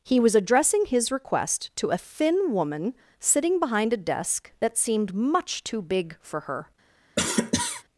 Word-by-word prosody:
He 255 -1 +3
was 230 -2 +5
addressing 265 - +5
his 245 - +1
request 270 -1 -2
to - - -2
a - - +1
thin 330 - 0
woman 165 - -2 0.3
sitting 335 +5 +4
behind 225 -8 0
a - - +2
desk 170 -3 -3
that 230 +1 -1
seemed 215 -5 +1
much 300 - -1
too 225 -3 -5
big 180 -2 -3
for 155 -2 -8
her. - - -9
230 Hz, 150 wpm, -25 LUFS, 195-295 Hz, 0.3 s, was